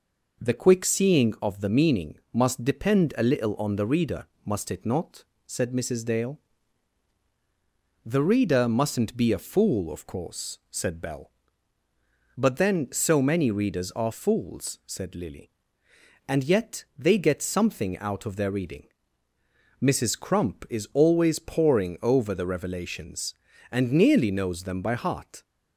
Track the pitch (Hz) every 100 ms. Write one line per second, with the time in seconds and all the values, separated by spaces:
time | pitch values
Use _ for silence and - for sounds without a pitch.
0 | _ _ _ _ 113 117 190 185 - -
1 | 196 165 117 - 107 98 101 117 160 110
2 | 76 - _ 117 127 - 123 - 190 208
3 | 156 - 117 147 110 - 104 101 104 156
4 | 147 87 - _ - 101 - 92 104 139
5 | - - _ _ _ - 123 127 123 117
6 | 117 113 120 151 _ _ _ _ _ _
7 | _ _ _ _ _ _ _ _ _ _
8 | 117 131 156 247 247 131 120 113 147 -
9 | 110 117 117 95 - 185 214 113 80 76
10 | - 95 85 - - - _ - 98 82
11 | 85 73 - _ _ _ _ _ _ _
12 | _ _ _ - 131 127 196 185 131 -
13 | - 156 135 175 131 104 104 90 92 -
14 | 113 - - 214 90 - - - - -
15 | 92 87 85 71 - _ _ _ _ _
16 | _ _ - 139 135 196 226 - - -
17 | 143 208 156 139 - 208 226 - 98 90
18 | 104 98 110 98 101 101 90 - - _
19 | _ _ _ _ _ _ _ _ 131 131
20 | 110 - - 196 123 - - 113 101 139
21 | 160 170 165 156 - - 160 120 90 85
22 | 113 135 104 90 90 90 92 90 90 -
23 | 80 - - - _ _ - 120 127 147
24 | 247 294 110 95 95 87 92 92 104 117
25 | 185 92 - - _ _ _